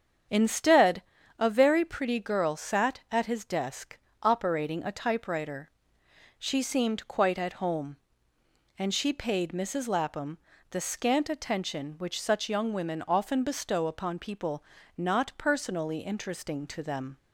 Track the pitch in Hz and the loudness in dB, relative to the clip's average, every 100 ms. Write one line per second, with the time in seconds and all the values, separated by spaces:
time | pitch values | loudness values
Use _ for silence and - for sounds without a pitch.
0 | _ _ _ 214 220 - 311 320 190 175 | _ _ _ 4 4 4 8 10 8 4
1 | _ _ _ - 226 214 277 320 330 - | _ _ _ -2 0 6 6 6 0 -4
2 | 247 240 202 208 160 156 - 202 240 - | -2 -2 0 0 2 0 -2 0 0 -2
3 | _ 226 220 233 - 170 131 - - - | _ -2 0 -6 -2 -2 -2 -8 -18 -20
4 | _ _ 208 233 185 160 151 160 - - | _ _ 2 2 2 0 -2 -4 -6 -4
5 | 240 226 - 165 151 139 151 _ _ _ | -2 -2 -2 -4 -4 -10 -14 _ _ _
6 | _ _ - _ - 269 254 277 233 220 | _ _ -20 _ -2 -2 0 2 2 -2
7 | - - 190 180 180 - 180 165 143 143 | -4 2 2 2 -4 -2 -2 -2 -6 -12
8 | _ _ _ _ _ _ _ - 196 190 | _ _ _ _ _ _ _ -6 -4 0
9 | 285 285 233 190 170 175 190 277 240 185 | -2 -2 -2 -2 -2 -4 -4 -4 0 0
10 | 156 156 143 165 _ - _ 180 - - | 0 -4 -8 -10 _ -20 _ -6 -6 -2
11 | 240 277 294 302 - 202 - 160 143 156 | 2 2 0 -6 -2 -2 -2 -6 -8 -6
12 | 175 - - 214 - 208 226 202 165 160 | -6 -4 0 0 0 -2 0 -2 -2 -4
13 | - 180 - 269 254 277 - 185 160 - | 0 0 2 0 0 -4 -2 0 0 -2
14 | 185 175 - 202 170 147 _ - - - | -6 -6 -8 -4 -4 -4 _ -20 -18 -4
15 | 180 208 262 - 302 294 - 180 156 160 | 0 2 0 -2 0 0 0 -2 -2 -4
16 | - 208 - 170 - 147 143 - 156 139 | -4 -6 -6 -6 -6 -6 -6 -8 -4 -4
17 | 131 135 _ | -6 -12 _